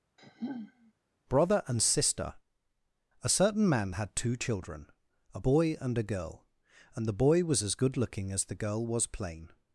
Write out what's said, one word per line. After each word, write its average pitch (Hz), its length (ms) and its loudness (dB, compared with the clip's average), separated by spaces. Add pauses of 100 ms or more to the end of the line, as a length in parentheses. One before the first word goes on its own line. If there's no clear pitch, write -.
(1300)
BROTHER 175 380 2
AND 113 160 0
SISTER - 540 0 (880)
A 117 60 -2
certain 208 380 4
man 104 260 2
had 101 220 -4
two 117 200 -2
children, 85 560 -6 (420)
a 110 60 -10
boy 156 380 2
and 127 220 -4
a 117 60 0
girl: 92 460 -6 (480)
and 110 100 -2
the 110 60 0
boy 147 320 4
was 143 180 2
as 98 140 -4
good 131 200 0
looking 98 360 -2
as 95 100 -2
the 98 140 -8
girl 110 320 -4
was 117 180 0
plain. 80 480 -10 (220)